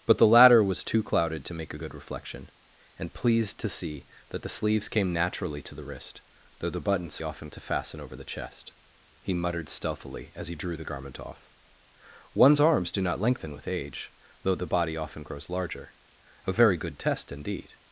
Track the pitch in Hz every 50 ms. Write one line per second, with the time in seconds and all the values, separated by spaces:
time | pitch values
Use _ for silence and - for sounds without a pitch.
0 | _ - 110 - 117 107 113 117 123 127 123 117 104 98 92 - - - - 113
1 | 107 - - 92 82 82 80 76 69 - 87 82 80 - - 76 82 76 71 82
2 | - - 71 - - - - 64 65 - - _ - - - - - - - -
3 | 85 85 - - - 120 117 117 110 104 - - - 104 - - 92 80 76 71
4 | - - - - - - - - - - - - 107 107 107 107 - - - 110
5 | 98 92 87 85 85 90 - - 98 80 73 73 - - 73 71 71 67 69 67
6 | - - - - - _ - - - - - - - 87 78 87 76 98 98 92
7 | 90 78 - - 82 78 76 - 78 73 - - - - 82 71 67 - - 78
8 | 73 69 67 65 - - - - 67 65 - - - - - _ - - - -
9 | - _ - - - - 92 87 87 87 85 85 80 - - - - 80 78 -
10 | - 69 65 64 - 78 - 82 90 82 85 76 - 87 82 76 78 - 78 67
11 | 67 69 69 - - - - - - - - _ - - - _ - - _ -
12 | - - - - - - - 101 120 143 147 139 147 165 156 101 90 - - 104
13 | 92 90 80 67 98 120 127 - - 78 73 - - 90 92 85 71 71 - -
14 | - - - - - - - - - 95 92 78 92 78 - 87 85 80 80 78
15 | 78 76 - 80 73 - 76 71 - - 87 92 90 82 - 69 69 - - -
16 | - - _ - - - - - - - 92 101 120 107 92 80 - 82 73 -
17 | - 151 143 - - - 80 71 73 98 101 - - - - - - -